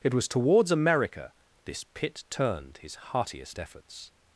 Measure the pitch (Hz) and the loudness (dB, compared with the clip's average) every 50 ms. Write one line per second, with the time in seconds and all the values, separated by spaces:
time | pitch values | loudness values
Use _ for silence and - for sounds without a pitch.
0 | - 135 123 123 113 - - 131 120 139 185 226 220 175 175 156 151 165 165 147 | 2 2 2 2 0 2 0 2 4 6 6 6 6 6 2 4 4 4 4 4
1 | 117 - - - 64 - _ _ _ _ _ _ _ - 71 - - _ _ - | 2 0 -4 -12 -14 -14 _ _ _ _ _ _ _ -10 -10 -10 -12 _ _ -4
2 | - - - - - _ - - 139 120 95 73 69 67 69 - - 76 - - | -4 -4 -4 -10 -14 _ -4 -2 -2 -2 -2 -4 -8 -14 -18 -16 -16 -16 -16 -16
3 | - - - 127 - - - 69 65 - - - 82 - - 73 _ _ - - | -12 -4 -2 -2 -2 -2 -6 -12 -14 -12 -10 -10 -10 -10 -12 -20 _ _ -18 -18
4 | - - _ _ _ _ _ | -18 -18 _ _ _ _ _